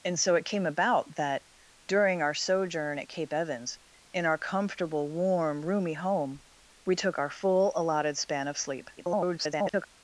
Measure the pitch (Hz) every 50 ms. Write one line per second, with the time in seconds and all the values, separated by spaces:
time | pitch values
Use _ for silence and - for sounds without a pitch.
0 | - 180 180 160 - 190 175 165 170 - 208 202 185 160 147 170 185 233 240 -
1 | - 285 - - 151 143 139 135 - - - - - - - - - - 185 202
2 | 208 190 185 175 151 147 151 - - - 185 190 190 180 165 160 151 147 143 143
3 | - - - 175 156 139 147 151 170 160 135 117 120 123 - - - - - -
4 | - - - 185 170 160 156 156 - - - 190 202 196 - - 180 160 156 151
5 | 147 147 156 165 180 190 185 175 165 156 147 147 151 170 202 208 185 165 156 156
6 | 180 190 202 175 143 135 135 139 - - - - - - - - - 190 185 -
7 | - 190 - - 143 143 - - - 196 185 185 190 202 - 196 165 165 156 151
8 | 151 151 143 - - - 151 139 139 143 143 - - - 135 127 - - - -
9 | - 175 175 196 180 180 175 160 - 156 147 147 151 - - 190 - - - -